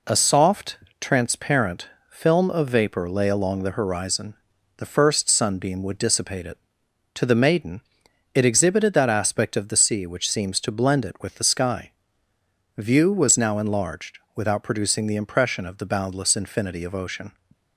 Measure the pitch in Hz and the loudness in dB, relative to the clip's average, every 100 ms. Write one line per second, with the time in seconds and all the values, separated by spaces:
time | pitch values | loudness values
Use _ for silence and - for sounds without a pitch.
0 | - 107 - 151 165 202 - - - _ | 0 0 4 4 4 2 -8 -16 -20 _
1 | - 131 117 - - 139 101 87 - _ | -2 0 0 -6 0 0 0 -4 -14 _
2 | _ - 165 170 185 170 139 120 104 - | _ -2 2 2 2 -2 0 2 2 -2
3 | 87 98 101 101 95 95 95 95 98 87 | -4 0 0 2 0 -2 -4 -4 -4 -4
4 | 92 - 101 - _ _ _ _ - - | -4 -6 -6 -16 _ _ _ _ -4 2
5 | 151 147 - - 107 95 95 92 95 95 | 4 2 0 0 0 -2 -4 -6 -6 -4
6 | 117 - 95 95 87 - _ _ _ _ | 0 0 -2 -10 -10 -14 _ _ _ _
7 | _ - 127 117 135 170 80 92 _ _ | _ -4 2 4 4 2 -4 -12 _ _
8 | _ _ _ 139 123 113 175 208 214 165 | _ _ _ 2 4 4 2 4 2 2
9 | 127 107 98 - 110 - 101 - - 110 | 2 2 0 -2 -2 -2 -2 0 2 0
10 | 87 87 - 113 98 92 - 107 127 143 | -6 -6 -4 -2 -2 -4 -6 0 2 2
11 | 98 - 98 - - - 127 101 95 _ | -2 -10 -14 -4 -2 0 0 -2 -10 _
12 | _ _ _ _ _ _ _ - 107 135 | _ _ _ _ _ _ _ -10 2 4
13 | 175 202 131 - 113 104 107 104 87 76 | 4 4 4 4 2 0 0 0 -2 -8
14 | - - _ - 107 104 - 107 104 - | -16 -20 _ -4 -2 -2 -2 -2 0 0
15 | 107 104 107 - 123 - 90 98 95 104 | -2 -2 -2 0 0 -2 -10 -10 -4 -2
16 | 95 92 92 110 92 - 95 87 87 95 | -2 -4 -2 -2 -2 -4 -4 -6 -6 -6
17 | 90 - 113 _ _ _ _ | -6 -8 -14 _ _ _ _